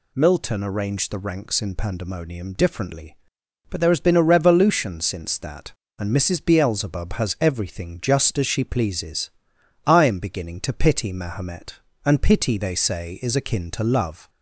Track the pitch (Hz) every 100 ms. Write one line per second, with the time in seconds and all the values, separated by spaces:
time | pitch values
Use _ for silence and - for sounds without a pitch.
0 | _ 131 165 180 - 104 101 101 101 98
1 | - 104 101 92 - - 104 92 107 90
2 | 87 92 85 87 92 92 - - 92 82
3 | 80 - _ _ _ _ _ - 170 175
4 | 175 175 165 170 165 175 208 - 104 82
5 | - 90 80 - 80 73 - - _ _
6 | 104 135 - 175 - 165 139 104 95 87
7 | 85 - 110 - 160 127 95 - 85 82
8 | - 139 - - 135 - 127 120 110 90
9 | 85 80 - _ _ _ _ _ - 170
10 | 143 95 95 - 85 87 - - 160 -
11 | 101 92 87 - 90 87 - - _ _
12 | 143 147 - 214 - 107 98 90 - 87
13 | 85 92 123 127 - 104 85 - 113 127
14 | 85 78 - _